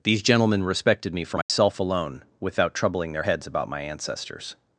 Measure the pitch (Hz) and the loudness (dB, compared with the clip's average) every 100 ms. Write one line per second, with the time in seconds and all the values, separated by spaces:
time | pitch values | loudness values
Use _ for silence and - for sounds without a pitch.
0 | - 110 - 120 113 101 92 95 - 104 | 2 2 4 6 6 4 0 2 2 2
1 | 98 87 82 85 - - 101 - 95 92 | -2 -6 -4 -4 -2 2 2 2 -2 -2
2 | 76 62 - _ 92 - 87 - 101 90 | -4 -10 -18 _ -4 0 0 2 -2 -2
3 | 82 76 104 82 76 78 65 71 73 76 | -4 -2 -2 -2 -2 -6 -4 -6 -8 -8
4 | - - - - - - _ | -8 -8 -10 -12 -14 -18 _